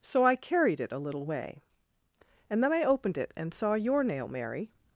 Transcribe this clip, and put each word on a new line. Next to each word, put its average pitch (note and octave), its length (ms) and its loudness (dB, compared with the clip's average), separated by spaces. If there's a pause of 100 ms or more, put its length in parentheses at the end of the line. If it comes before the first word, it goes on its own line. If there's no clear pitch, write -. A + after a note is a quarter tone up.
So B3+ 240 2
I B3+ 100 6
carried B3+ 440 2
it B2 120 -4
a B2 60 -4
little C#3+ 280 -4
way, D3 360 -6 (880)
and A3 140 2
then C#4+ 100 2
I E4 100 0
opened C4 340 2
it - 180 -4
and E3 180 -6
saw G#3+ 200 0
your B3 300 0
nail, C#3 240 -2
Mary." B2+ 440 -6 (240)